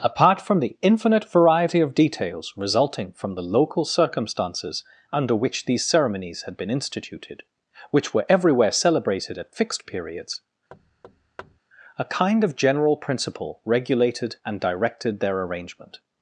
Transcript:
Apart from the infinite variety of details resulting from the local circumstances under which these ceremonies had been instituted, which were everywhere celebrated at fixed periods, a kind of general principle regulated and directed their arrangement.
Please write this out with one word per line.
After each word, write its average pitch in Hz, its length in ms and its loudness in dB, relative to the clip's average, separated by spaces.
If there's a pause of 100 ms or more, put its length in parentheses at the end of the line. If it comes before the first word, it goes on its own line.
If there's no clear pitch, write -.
Apart 185 380 4
from 185 200 2
the 117 200 -4
infinite 220 500 2
variety 170 480 4
of 143 140 0
details 90 640 -2
resulting 104 540 -2
from 98 240 -8
the 90 80 -6
local 139 420 0
circumstances 123 960 -2 (300)
under 131 220 0
which 120 300 -4
these 120 200 -2
ceremonies 98 580 -2
had 90 140 -12
been 92 140 -6
instituted, - 720 -8 (480)
which - 200 0
were - 180 0
everywhere 151 420 6
celebrated 107 680 0
at 87 160 -12
fixed - 320 -4
periods, 82 540 -10 (1600)
a 131 60 -4
kind 214 400 2
of 151 100 -2
general 147 400 2
principle - 680 -6
regulated 120 800 0
and 104 160 -6
directed 101 580 -2
their 95 240 -2
arrangement. 87 560 -10 (220)